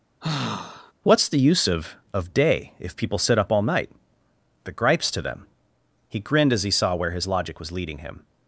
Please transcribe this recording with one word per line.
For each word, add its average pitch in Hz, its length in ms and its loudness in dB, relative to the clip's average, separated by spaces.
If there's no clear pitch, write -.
What's - 240 6
the 151 100 2
use 143 300 4
of 82 280 -4
of 90 180 -4
day, 127 480 2
if - 160 -10
people 110 220 -4
sit 117 200 2
up 101 140 0
all 104 80 4
night? 139 300 -2
The 92 80 -10
gripes 131 380 0
to - 100 -4
them!" 62 260 -8
He 113 100 -6
grinned 143 320 2
as 110 120 2
he 101 80 -2
saw 92 260 0
where 85 140 -2
his 87 160 -4
logic 90 340 -4
was 80 100 -12
leading 85 280 -6
him. - 260 -14